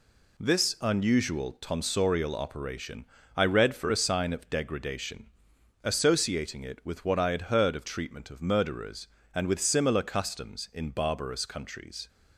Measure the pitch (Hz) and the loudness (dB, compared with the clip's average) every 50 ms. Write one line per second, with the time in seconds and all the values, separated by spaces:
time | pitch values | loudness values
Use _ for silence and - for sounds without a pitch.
0 | _ _ _ _ _ _ _ _ 104 123 170 180 - - - - - 110 104 101 | _ _ _ _ _ _ _ _ 2 2 4 4 4 0 -2 0 0 2 2 4
1 | 98 107 123 123 - - 85 73 65 65 - _ - - 82 82 - - - 101 | 4 4 4 4 4 2 -2 -2 -4 -6 -8 _ -6 -4 -4 -2 -2 -2 2 2
2 | 95 92 90 85 78 73 73 55 69 - - 76 69 67 65 - - - - 60 | 4 4 4 2 0 -2 -2 -4 -6 -6 -6 -8 -8 -6 -8 -8 -10 -12 -12 -14
3 | 62 _ - - - _ - 92 95 95 92 104 113 131 131 - - 87 - - | -16 _ -20 -20 -20 _ 2 2 4 6 6 6 6 6 2 -2 0 0 0 2
4 | - - 95 90 90 87 85 - - _ - 80 76 64 76 69 69 69 67 65 | 2 0 0 0 0 -2 -2 -6 -4 _ -4 -4 -2 -4 -8 -6 -6 -6 -6 -6
5 | - - - 50 - - _ _ _ _ _ _ _ _ _ _ - 110 98 - | -8 -10 -10 -12 -18 -20 _ _ _ _ _ _ _ _ _ _ -4 -2 -2 4
6 | - 147 170 156 - - 92 80 76 - - 69 67 64 - - _ 87 85 - | 4 4 4 4 2 0 0 -2 -2 -4 -8 -10 -10 -10 -10 -8 _ -8 -8 -4
7 | - 95 95 90 90 90 87 85 87 104 117 113 107 90 78 73 - - - - | 0 0 2 2 2 0 0 -2 -2 0 2 4 4 4 2 -2 -8 -8 -6 -6
8 | 82 - - 71 69 - 71 67 82 90 101 104 98 80 65 58 53 52 53 - | -6 -6 -8 -14 -14 -14 -12 -4 0 2 4 4 2 2 -2 -6 -8 -10 -10 -14
9 | - _ _ _ _ _ _ 92 90 90 95 - - - - 147 143 135 117 101 | -16 _ _ _ _ _ _ -2 0 0 0 2 2 2 2 4 4 4 4 2
10 | 87 - - 101 92 - - - 64 53 50 52 - - - - 82 76 65 80 | 0 0 -2 -2 -2 -2 -8 -8 -12 -12 -10 -12 -12 -10 -6 -6 -6 -4 -2 0
11 | 78 78 78 67 69 65 62 - - - - 76 65 - - - - - - - | 0 0 0 -2 -4 -6 -6 -6 -8 -8 -8 -12 -10 -10 -12 -14 -14 -14 -14 -14
12 | - - _ _ _ _ _ | -14 -14 _ _ _ _ _